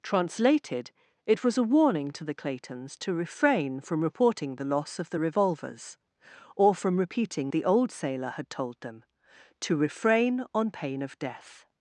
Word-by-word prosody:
Translated, 225 - +1 0.3
it 220 - +3
was 245 -2 +2
a 250 - +5
warning 240 - +4
to 150 - -11
the 150 -1 -5
Claytons 130 -1 -9
to 190 - -3
refrain 170 - +1
from 160 +3 -3
reporting 160 - +1
the 140 - -7
loss 145 +2 -2
of 175 -3 -7
the 170 - -2
revolvers, 165 +1 -1 0.6
or 200 +1 +7
from 185 0 -1
repeating 185 - -2
the 160 +2 -1
old 230 +7 +4
sailor 130 -4 -5
had 150 - -9
told 120 -3 -7
them, 115 -2 -13 0.6
to 170 - 0
refrain 225 - +2
on 220 0 +1
pain 140 -7 -6
of 135 - -9
death. - - -11
165 Hz, 165 wpm, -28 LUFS, 140-220 Hz, 0.6 s, or